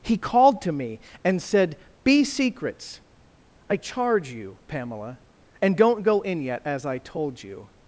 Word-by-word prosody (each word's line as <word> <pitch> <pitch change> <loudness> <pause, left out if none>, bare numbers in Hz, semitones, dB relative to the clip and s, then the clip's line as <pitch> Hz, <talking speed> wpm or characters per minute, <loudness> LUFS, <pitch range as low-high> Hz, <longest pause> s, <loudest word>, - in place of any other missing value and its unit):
He 230 -1 0
called 245 +3 +5
to 175 - -2
me, 120 -7 -7 0.2
and 180 0 +1
said, 185 -7 +1 0.3
Be 280 +2 +6
secrets; 265 -3 -4 0.7
I - - +1
charge 230 - -1
you, 105 -6 -13
Pamela; 120 -4 -10 0.4
and 195 -1 +3
don't 225 0 +5
go 210 -1 +3
in 185 -5 -4
yet, 125 -3 -5
as 145 -1 -5
I 130 -2 -4
told 140 -1 -8
you. 100 0 -16
175 Hz, 160 wpm, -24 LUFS, -, 0.7 s, Be